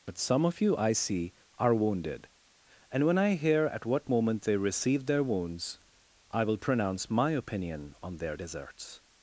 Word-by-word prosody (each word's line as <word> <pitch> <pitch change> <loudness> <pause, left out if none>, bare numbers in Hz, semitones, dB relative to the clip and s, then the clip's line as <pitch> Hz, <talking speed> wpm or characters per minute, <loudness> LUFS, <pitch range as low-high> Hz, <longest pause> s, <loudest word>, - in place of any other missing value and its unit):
But - - -12
some 130 +6 +3
of 170 +3 -1
you, 210 -2 +4
I 110 +1 +2
see, 90 -5 0 0.3
are 120 -1 +5
wounded, 105 -5 -2 0.6
and 135 +3 +1
when 175 +3 +4
I 200 0 +4
hear 155 -2 +3
at - - -7
what 135 +4 -1
moment 115 -4 +1
they 105 -1 +2
received 100 +8 +1
their 145 -1 +3
wounds 85 -9 -3 0.5
I 115 0 0
will 110 0 0
pronounce 100 -8 -1
my 120 +7 +2
opinion 85 - -5
on 90 0 -9
their - - -6
deserts. - - -11
115 Hz, 175 wpm, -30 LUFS, 95-145 Hz, 0.6 s, are